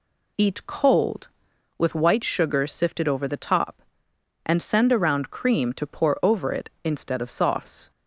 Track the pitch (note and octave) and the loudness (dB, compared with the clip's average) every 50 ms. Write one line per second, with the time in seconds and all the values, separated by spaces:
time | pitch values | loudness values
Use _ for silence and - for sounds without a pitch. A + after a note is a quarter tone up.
0 | _ _ _ _ _ _ _ - G#3 G3+ F#3+ - _ - - - - C#4 A3 E3 | _ _ _ _ _ _ _ 0 0 0 0 -4 _ -12 -6 2 4 4 6 4
1 | C3+ - - - - - _ _ _ _ _ _ _ _ _ _ E3 E3 - D#3+ | 2 0 -4 -8 -14 -20 _ _ _ _ _ _ _ _ _ _ -2 -2 0 2
2 | D3+ E3 G3 A#3+ - - - - E3 D3 D3 C#3 C3+ D3 - - F3 E3 - - | 4 4 4 2 0 -4 0 0 0 2 2 0 -2 -2 -2 -2 -2 -2 0 -2
3 | D#3+ D3 C#3 C3 C#3+ C3+ C#3+ C#3 - - F#3+ E3+ - - - _ _ _ _ _ | -2 -2 0 -2 -2 -4 -4 -6 -2 0 0 0 0 -4 -8 _ _ _ _ _
4 | _ _ _ _ _ _ _ _ _ - E3+ F3 - - - G#3+ A#3 B3+ B3+ G#3+ | _ _ _ _ _ _ _ _ _ 0 0 0 0 0 2 2 4 4 2 2
5 | F3+ D#3+ C#3+ C#3+ C#3 - - - - B3+ A#3 D#3+ B2+ A#2+ B2+ - D3 - - - | 2 2 0 0 -2 -6 -10 -4 0 0 2 2 0 -2 -2 -4 -8 -8 -2 0
6 | D#3+ D3+ - - - G3+ A3+ F#3+ C#3+ - - - - - _ _ _ D#3+ D#3 - | 0 0 2 2 2 2 2 2 -2 -4 -4 -4 -8 -10 _ _ _ -4 -4 -4
7 | - - C3 A#2+ B2 A#2+ - - F3+ D3 - - - - - - - - _ _ | -4 -4 -4 -4 -4 -8 -2 0 0 0 0 -2 -6 -10 -18 -18 -20 -20 _ _
8 | _ | _